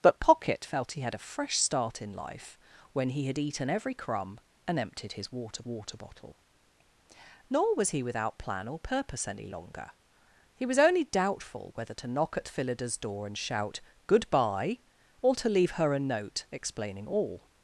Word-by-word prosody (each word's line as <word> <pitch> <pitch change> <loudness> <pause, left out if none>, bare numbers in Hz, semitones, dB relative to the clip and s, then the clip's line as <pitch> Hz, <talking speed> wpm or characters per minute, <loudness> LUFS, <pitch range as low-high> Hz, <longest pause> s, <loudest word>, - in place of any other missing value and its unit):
But - - +9
Pocket 320 -1 +6
felt - - -3
he - - -7
had - - -3
a - - -12
fresh 290 -1 -1
start 115 +1 +3
in 105 -2 -9
life - - -11 0.4
when 130 -2 +1
he 140 +1 -2
had 135 - -2
eaten 145 -2 -1
every 220 - 0
crumb 95 - -5 0.3
and 175 -2 +1
emptied 105 - -6
his 100 -2 -8
water 115 -3 -8
water 115 -5 -8
bottle. - - -18 1.1
Nor 365 - +4
was 200 - +3
he 145 -5 -1
without 110 -3 -2
plan 95 +3 -5
or 160 +6 -7
purpose 265 +9 -2
any - - -8
longer; - - -12 0.6
he 255 - -3
was 260 +1 +1
only 325 +3 +8
doubtful 195 -4 -1
whether 115 0 -8
to 125 - -9
knock 150 +6 0
at - - -3
Phillida's 125 -4 -2
door 105 -2 -6
and 105 0 -7
shout 105 -1 -2 0.3
goodbye, 155 - +4 0.4
or 255 +1 +5
to 235 - +1
leave 185 -4 +5
her 155 -4 +2
a 140 - +1
note 125 -7 -2
explaining 105 -2 -6
all. 210 +2 -1
135 Hz, 175 wpm, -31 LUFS, -, 1.1 s, But